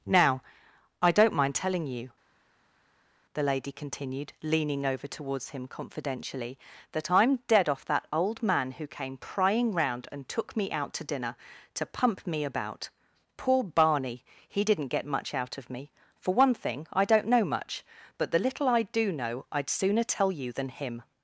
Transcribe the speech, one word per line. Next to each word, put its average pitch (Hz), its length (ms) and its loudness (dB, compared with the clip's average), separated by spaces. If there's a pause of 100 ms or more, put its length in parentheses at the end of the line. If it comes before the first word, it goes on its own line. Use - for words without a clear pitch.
"Now 160 340 6 (580)
I 175 120 6
don't 214 240 6
mind 139 180 2
telling 185 320 -2
you," 127 260 -6 (1200)
the 151 80 -2
lady 139 300 0
continued, 139 600 -8 (120)
leaning 151 420 0
over 135 220 -2
towards 135 400 -6
him 127 180 -8
confidentially, 127 880 -8 (360)
"that - 180 -4
I'm 233 380 4
dead 202 200 6
off 143 180 -2
that - 260 -2
old 196 320 0
man 151 260 0
who 147 160 -8
came 135 300 -8
prying 208 580 0
round 127 380 -2
and 143 160 -10
took - 280 -4
me 202 140 -2
out 147 240 -4
to - 100 -8
dinner, 123 300 -4 (400)
to - 100 -2
pump - 440 0
me 156 160 -2
about 123 460 -6 (460)
poor 262 280 2
Barney! 147 600 2 (240)
He 202 140 -2
didn't 160 320 0
get 139 100 -2
much 143 300 -4
out 127 240 -4
of 127 100 -14
me. 131 220 -10 (300)
For - 120 -2
one 247 220 4
thing, 135 380 -6
I 196 120 2
don't 220 220 4
know 233 180 4
much. - 400 -4 (320)
But 156 140 -2
the 165 80 2
little 254 300 0
I 233 160 2
do 220 260 0
know 127 400 -4
I'd 143 180 -2
sooner 208 360 2
tell 196 260 0
you 139 220 -4
than 135 160 -4
him." 120 340 -6 (220)